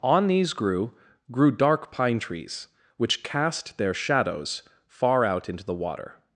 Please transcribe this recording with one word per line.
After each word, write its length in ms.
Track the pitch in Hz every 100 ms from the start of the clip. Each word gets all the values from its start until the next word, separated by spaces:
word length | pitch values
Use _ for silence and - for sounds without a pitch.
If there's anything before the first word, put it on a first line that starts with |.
On 220 | 127 170
these 280 | 202 185 180
grew 400 | - 104 92 117 - _ _ -
grew 260 | 120 147
dark 360 | 113 139 151 -
pine 260 | - 123 117
trees, 500 | - 85 - - - _ _ -
which 260 | 113 -
cast 540 | - 143 160 - - -
their 160 | 98
shadows 680 | 92 - 139 92 80 76 - - _ _
far 360 | - 123 131
out 240 | 110 90 -
into 160 | 87
the 120 | -
water. 460 | 87 85 71 - - _